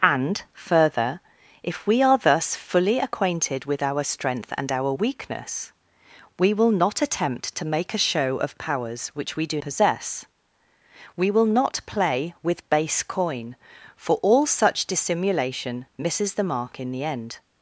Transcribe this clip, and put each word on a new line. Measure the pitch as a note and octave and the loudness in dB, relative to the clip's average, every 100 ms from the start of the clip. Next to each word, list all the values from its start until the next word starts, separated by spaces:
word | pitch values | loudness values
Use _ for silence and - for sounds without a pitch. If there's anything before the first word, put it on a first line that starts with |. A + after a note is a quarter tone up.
And, | F3+ C#3 C#3 G#3+ - | 4 2 0 -4 -8
further, | - - E3 D#3 - A#2 E3+ _ _ _ _ | -20 2 4 4 2 -2 -4 _ _ _ _
if | - - | -10 -6
we | - A#3 | 0 4
are | C4 C4+ | 4 4
thus | D#3+ D3+ - | 4 4 0
fully | - - F3+ F#3 B3+ | -8 0 2 2 0
acquainted | - - F#3+ E3+ - C3+ | -2 -2 -2 0 -4 -4
with | C#3 C#3+ | -4 -2
our | C#3 C#3+ | 0 0
strength | C#3+ - C#3 B2 - - | -4 -4 -2 -4 -6 -6
and | C#3 | -4
our | C3 C3+ | -2 -2
weakness, | C3+ A#3 C#4 - A2+ A#2 - - _ _ _ _ - - - | 0 -2 -4 -10 -10 -8 -10 -12 _ _ _ _ -20 -20 0
we | F#3 | 2
will | G#3 A#3 | 4 2
not | G3+ F#3 - | 4 2 0
attempt | D4 - D3+ A#2+ - | -2 0 -2 -2 -8
to | - | -6
make | D#3 D#3 F3+ | -2 -2 -2
a | G3+ | -2
show | - D#3+ C3+ C3 | -2 0 0 0
of | C3+ - | -4 -6
powers | - C#3 A#2 A#2+ - | -4 -4 -4 -8 -8
which | D3 - | -8 -6
we | - | -4
do | D#3+ D#3 | -4 -4
possess; | C#3+ - G3+ A2+ - - - _ _ _ _ _ _ - - - | -6 2 2 2 -8 -12 -16 _ _ _ _ _ _ -20 -16 -2
we | F#3+ | 2
will | G#3 A3+ | 4 4
not | A3 C4+ - - | 4 2 -4 -6
play | G#3+ F3 B2+ E3 - | -2 0 0 -2 -4
with | E3 F3 _ | -2 -2 _
base | D3+ D#3+ - | 2 2 -4
coin, | - - F3 B2+ A#2 B2+ - - - _ | -4 -2 -2 -4 -8 -14 -20 -20 -20 _
for | - - | 0 2
all | F#3+ B3+ | 6 6
such | D4 - G#3 - | 4 4 2 2
dissimulation | - F#3 - E3+ F#3+ F3 C3 C3 B2+ B2 B2+ - | -4 -4 -2 0 0 0 -2 -4 -6 -8 -10 -4
misses | E3 - G3+ | -4 -2 -2
the | - | -2
mark | F#3+ B2+ A#2+ - | -2 -2 -4 -6
in | B2+ | -6
the | B2+ | -4
end. | D3+ C3 A2+ - _ _ | -4 -6 -8 -14 _ _